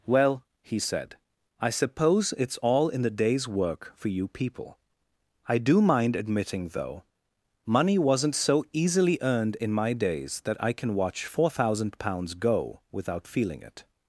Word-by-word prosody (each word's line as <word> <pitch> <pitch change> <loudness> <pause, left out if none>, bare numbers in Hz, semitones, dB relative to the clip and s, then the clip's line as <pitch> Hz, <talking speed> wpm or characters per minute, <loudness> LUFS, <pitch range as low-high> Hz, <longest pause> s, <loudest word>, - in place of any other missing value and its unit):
"Well," 135 +2 +4 0.2
he 110 - -4
said, - - -3 0.4
"I - - +1
suppose 160 - +2
it's 130 0 -2
all 135 +6 +3
in 130 -4 -3
the 115 - +1
day's 115 +5 +1
work 95 -7 -3
for - - -6
you 95 -2 -2
people. 125 +5 -8 0.7
I 115 - +2
do 145 - +5
mind 120 - +4
admitting, 100 -4 -3
though, - - -8 0.6
money 180 - +4
wasn't 140 -2 +3
so 145 +1 +3
easily 175 +2 +3
earned 115 -4 0
in 110 -2 -3
my 110 +2 +1
days 80 - -3
that 110 0 -2
I 115 +1 +1
can 115 -4 -4
watch 95 -2 -2
four 160 +2 +2
thousand 110 -5 -1
pounds 90 -4 -5
go 115 +6 -1
without - - -7
feeling - - -3
it. - - -18
120 Hz, 160 wpm, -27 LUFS, 105-140 Hz, 0.7 s, do